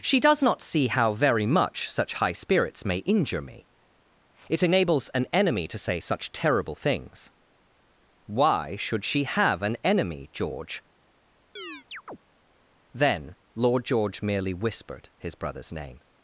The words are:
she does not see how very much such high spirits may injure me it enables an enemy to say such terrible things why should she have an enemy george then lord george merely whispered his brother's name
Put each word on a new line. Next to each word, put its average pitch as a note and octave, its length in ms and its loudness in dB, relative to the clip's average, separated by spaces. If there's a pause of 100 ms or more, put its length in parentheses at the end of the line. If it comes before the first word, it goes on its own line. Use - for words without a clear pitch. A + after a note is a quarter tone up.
she - 180 4
does D4 220 6
not A#3+ 200 2
see C#3+ 260 2
how A2+ 260 2
very A2+ 320 2
much C3+ 440 0
such - 260 -2
high F#2+ 160 0
spirits - 520 0
may F#2 160 0
injure D#3+ 420 0
me B1 260 -16 (840)
it D#3+ 140 2
enables E3+ 460 4
an B2+ 220 0
enemy D3+ 360 2
to - 100 -6
say F2+ 240 -2
such - 320 -4
terrible F#2+ 460 0
things - 560 -4 (960)
why G#2 500 0
should - 280 -4
she C#3+ 200 0
have C3+ 380 0
an A2 200 -2
enemy G2+ 500 0
george D2+ 500 -6 (2000)
then G#2 440 0 (180)
lord A#2+ 300 2
george G#2+ 360 0
merely G2 320 0
whispered F2+ 640 -6
his E2+ 180 -8
brother's C2+ 360 -8
name C#2+ 300 -12 (220)